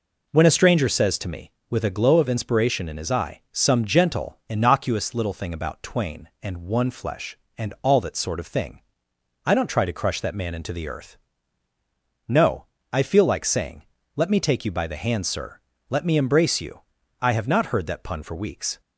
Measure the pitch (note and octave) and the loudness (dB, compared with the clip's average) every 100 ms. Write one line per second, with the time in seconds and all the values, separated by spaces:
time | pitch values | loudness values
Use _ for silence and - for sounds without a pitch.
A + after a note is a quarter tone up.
0 | _ _ _ D3 E3 - F3+ E3+ C3 - | _ _ _ 6 6 8 6 6 2 2
1 | G#2 - F#2 D#2+ - _ _ A2+ G#2 F#2 | 2 0 -6 -8 -12 _ _ -2 -2 2
2 | A#2+ E3 C3 A#2+ - A2+ A#2 - E2 D#2 | 4 4 4 -2 0 2 2 -2 -6 -8
3 | D#2 B2+ E2 - _ - - B2 G#2+ D3 | -4 -4 -4 -10 _ -2 2 2 2 2
4 | F3+ - - - _ G#2+ A#2 C3+ - G#2+ | 2 -2 -8 -12 _ 0 4 4 2 -2
5 | - A#2+ G#2+ F#2 F2+ E2 E2 - - B2+ | -2 -4 -4 -4 -6 -4 -6 -8 -6 -4
6 | F#2 D#2+ E2 _ G2+ F2+ F2 A#2 B2 - | -4 -8 -18 _ -10 -8 -4 -2 -2 -4
7 | D#2+ - - - _ - G#2+ - C3 C#3 | -8 -8 -12 -16 _ -8 -8 -2 2 2
8 | E2+ - - E2+ E2 C#3 D#2 - _ _ | 2 -6 -4 -4 -4 -6 -6 -12 _ _
9 | _ _ _ _ - A3 A#3+ - A2 - | _ _ _ _ 0 0 2 0 0 0
10 | G2+ - F#2 G2 F2 E2 D#2+ E2+ D2+ B1+ | -2 -2 -4 -4 -6 -6 -6 -6 -6 -10
11 | - _ _ _ _ _ _ _ _ _ | -14 _ _ _ _ _ _ _ _ _
12 | _ _ - C3 C#3+ C2+ _ _ _ B2+ | _ _ 0 4 4 2 _ _ _ -2
13 | C3+ G3 D#3+ F#2+ - A#2+ D2 - _ _ | 4 4 4 0 -2 -4 -4 -12 _ _
14 | _ - E3+ G#3 - B2+ G#2+ F2 E2 D#2 | _ -4 0 2 2 0 0 -4 -4 -4
15 | G#2 A2+ F2+ E2+ B1 - _ _ _ C3+ | -2 -2 -2 -6 -10 -14 _ _ _ -4
16 | E3+ D#3 C3 D3 E3+ - D2+ - _ _ | 0 2 4 4 2 -2 -8 -14 _ _
17 | _ _ B2 A2+ G#2+ F#3+ G#3 A2 E2+ E2 | _ _ 0 0 0 -2 0 -2 -2 -8
18 | - E2+ D2+ E2 G2+ - - - _ | -6 -10 -8 -8 -8 -6 -10 -10 _